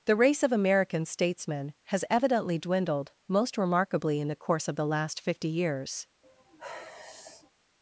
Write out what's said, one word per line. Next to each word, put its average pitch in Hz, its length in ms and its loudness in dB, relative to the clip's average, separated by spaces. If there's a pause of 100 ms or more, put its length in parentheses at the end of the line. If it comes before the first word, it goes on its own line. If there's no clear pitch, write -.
The 214 100 4
race 262 260 4
of 262 100 2
American 190 540 2
statesmen 151 760 -4
has 190 260 -2
evidently 233 480 2
dwindled 170 540 -2 (160)
most 202 280 2
remarkably 175 640 0
in 147 100 -2
the 151 60 -4
course - 320 -2
of 151 80 -4
the 151 120 -2
last 156 340 -2
fifty 165 280 -4
years. 156 580 -4 (1700)